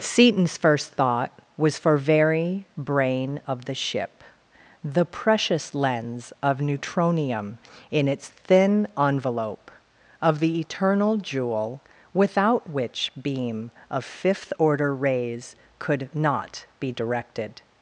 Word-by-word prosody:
Seaton's 210 -8 +5
first 150 -3 +3
thought 125 -3 +1 0.3
was 155 -1 +2
for 155 -2 +4
very 160 +6 +3
brain 140 -2 -1
of 130 -2 -5
the 135 - -6
ship 135 - -4 0.6
the 170 +4 +1
precious 200 -10 +1
lens 120 -4 -3
of 140 0 +1
neutronium 145 - -1 0.3
in 150 -2 +2
its 140 0 -3 0.2
thin 195 +3 +5
envelope 130 -6 -1 0.5
of 160 -2 +3
the 165 +1 +1
eternal 200 +6 +1
jewel 125 - -3 0.3
without 200 +3 +3
which 135 -7 -3
beam 120 -5 -5 0.2
of 135 -4 -3
fifth 190 +2 -2
order 145 -3 +2
rays 125 -3 -2 0.2
could 135 -4 -2
not 150 -5 -2
be 135 -3 -4
directed. 120 -2 -5
140 Hz, 115 wpm, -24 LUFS, 125-165 Hz, 0.6 s, Seaton's